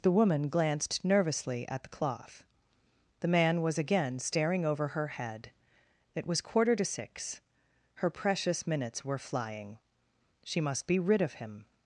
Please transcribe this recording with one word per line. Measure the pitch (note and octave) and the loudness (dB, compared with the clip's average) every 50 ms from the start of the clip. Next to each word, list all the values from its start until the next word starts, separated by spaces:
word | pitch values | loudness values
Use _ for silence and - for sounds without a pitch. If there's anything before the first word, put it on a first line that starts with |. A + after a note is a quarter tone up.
The | - F#3 | 4 4
woman | F3 G#3 A3+ G3+ D#3+ C#3+ D3 C#3+ | 6 6 6 6 4 2 0 2
glanced | C#3 E3+ D#3+ D#3 D3+ D3+ - - - - - | 2 2 2 2 0 -2 -2 -4 -4 -2 2
nervously | F3+ G3 G3+ F#3 D#3+ D3 - - C3+ B2 A#2+ B2 | 4 4 4 4 2 -2 -2 -4 -4 -6 -6 -4
at | - C3+ C3 - | -6 -6 -8 -8
the | - | -12
cloth. | - - D#3 C#3+ A#2+ - - - - - - _ _ _ _ _ _ _ _ _ _ _ _ _ _ _ | -4 -2 -2 -2 -2 -4 -10 -18 -20 -20 -20 _ _ _ _ _ _ _ _ _ _ _ _ _ _ _
The | - | 0
man | E3+ F3 E3+ E3 D#3+ E3+ E3+ | 2 4 6 6 4 4 2
was | D#3+ E3 D#3 | 2 0 0
again | E3+ D3+ C#3+ G3 F#3+ D3+ B2+ B2+ | 0 0 2 2 2 2 0 -2
staring | B2+ - - - E3 D#3 D#3+ F#3 F#3 E3+ | -4 -6 -2 0 0 2 2 0 2 2
over | D3+ D3+ C#3+ D3+ C#3 | 0 0 0 -2 -2
her | - D#3+ D3+ | -2 -4 -4
head. | C#3+ - - B2+ A2+ A2 A2 A#2 - _ _ _ _ _ _ _ _ _ _ _ _ _ | -4 -4 -6 -6 -6 -8 -10 -14 -16 _ _ _ _ _ _ _ _ _ _ _ _ _
It | D#3+ - | -8 -4
was | E3 E3+ D#3+ | -2 -2 -2
quarter | - - - A3+ A3+ A3+ A#3+ | -4 0 2 2 4 4 2
to | F#3+ G3 | 2 0
six. | - - - A2 - _ - - - - - _ _ _ _ _ _ _ _ _ _ _ | -2 -2 -8 -10 -12 _ -12 -10 -10 -12 -14 _ _ _ _ _ _ _ _ _ _ _
Her | - - E3+ | -2 -2 -2
precious | - - - G3+ G3 - - F3+ E3+ - - | -2 0 0 0 0 2 0 -2 -2 -2 -2
minutes | E3+ D#3+ C#3+ B2+ A#2 - - - | -2 -2 -2 -2 -4 -6 -8 -4
were | C3+ C#3 C3 | -4 -4 -4
flying. | - - - B2+ A#2 A2 G#2+ G#2+ G#2 G2+ G#2+ A2+ _ _ _ _ _ _ _ _ _ _ _ _ _ | -4 -4 -4 -4 -4 -4 -8 -10 -10 -12 -14 -18 _ _ _ _ _ _ _ _ _ _ _ _ _
She | - - F3 | -4 -2 -2
must | D#3 C#3+ C3+ - - | -2 -2 -2 -4 -2
be | - F3+ | 0 0
rid | F#3 F3 F#3 G#3+ G#3 | 0 4 2 2 2
of | F#3 C#3+ - | 2 -2 -4
him! | - A#2 A2 G#2+ G#2 G#2 _ _ _ _ | -10 -12 -12 -12 -14 -16 _ _ _ _